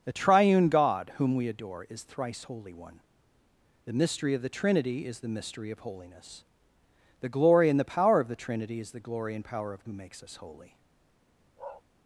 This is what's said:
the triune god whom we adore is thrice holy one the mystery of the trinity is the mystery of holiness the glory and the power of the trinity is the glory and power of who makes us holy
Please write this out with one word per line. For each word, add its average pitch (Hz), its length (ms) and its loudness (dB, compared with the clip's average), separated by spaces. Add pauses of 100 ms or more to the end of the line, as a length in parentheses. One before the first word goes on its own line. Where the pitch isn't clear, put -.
the 127 100 -8
triune 190 560 6
god 135 480 2
whom 131 180 0
we 123 120 -2
adore 104 360 -10
is 113 220 -16
thrice 120 420 -10
holy 104 320 -14
one 82 280 -18 (800)
the 120 80 -10
mystery 143 420 0
of 127 80 -4
the 127 60 -6
trinity 147 580 0
is 117 140 -10
the 120 80 -8
mystery 110 420 -8
of 107 80 -10
holiness 90 640 -16 (800)
the 127 80 -6
glory 160 420 6
and 139 80 4
the 139 60 2
power 196 340 2
of 127 80 0
the 117 80 -8
trinity 113 460 -6
is 107 100 -12
the 120 80 -14
glory 113 380 -8
and 107 80 -10
power 107 280 -8
of 98 120 -16
who 117 100 -12
makes 98 300 -14
us - 140 -20
holy 80 400 -18 (1300)